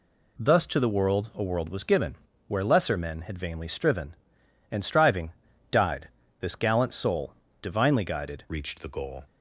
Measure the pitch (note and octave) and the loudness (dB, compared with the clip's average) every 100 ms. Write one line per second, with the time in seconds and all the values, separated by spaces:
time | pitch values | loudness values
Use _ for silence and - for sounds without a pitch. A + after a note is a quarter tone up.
0 | _ _ _ - A#2 E3+ - D3+ A#2+ G2+ | _ _ _ -2 4 4 4 2 2 4
1 | F#2+ G2+ G#2+ - F#2+ F2 E2 F#2+ - D#3 | 4 2 0 -4 -2 -2 -2 -6 0 2
2 | E2 - _ _ _ G2 G2+ E3+ - F#2+ | 0 -8 _ _ _ -4 2 2 2 -2
3 | E2 D#2+ E2 F2+ F2+ E2 E2 - D#3+ G2 | -2 -8 -10 -8 -6 -6 -6 -2 0 0
4 | D2 - _ _ _ _ _ G#2 - D#3 | -6 -14 _ _ _ _ _ -6 0 4
5 | D#3 F#2+ D#2+ - _ _ _ A2+ F#2 C#2 | 4 2 -6 -12 _ _ _ 2 2 -2
6 | - _ _ _ F2+ - A2 A2+ B2+ - | -10 _ _ _ -4 0 2 2 0 0
7 | A#2 E2 C2+ _ _ _ F#2+ F#2+ C3+ C3+ | -2 -2 -6 _ _ _ -6 0 2 2
8 | F2+ D#2 D2 C#2+ - D#2 D2 - C#2 C#2+ | -2 -6 -6 -12 -8 -8 -6 -8 -10 -10
9 | C2+ C2+ C2+ _ | -10 -12 -18 _